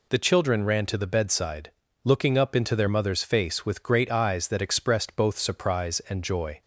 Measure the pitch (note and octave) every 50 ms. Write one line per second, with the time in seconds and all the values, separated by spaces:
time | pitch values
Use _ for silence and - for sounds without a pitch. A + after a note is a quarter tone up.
0 | _ _ - A#2 - - F3+ F3+ E3 C3+ A#2 G#2+ G2+ G#2 G#2+ G#2+ G#2 - - G2
1 | G2 F#2 G#2 A2 A2 G2 - - F2+ D#2+ D#2 D2+ D#2 - _ _ _ _ _ _
2 | _ A#2+ C3+ - - C#3+ C3 C3 C3+ - - B2+ A#2 - A#2+ G#2+ G#2 G2+ G#2 G#2+
3 | G2+ G2+ F#2 - - - - A2 F#2+ E2 - - - G#2+ G2 - _ - B2 A#2+
4 | B2+ - A#2 A2+ A#2 G#2 F#2+ F2 - - G#2+ G2 G2 - - - - - A#2 G#2+
5 | - - _ - G#2+ G#2+ G2+ - - - F#2+ - - G2+ F2+ F2+ F2+ E2+ E2+ -
6 | - - G2+ F#2+ E2+ - G2 F2 E2 D#2 D2 - _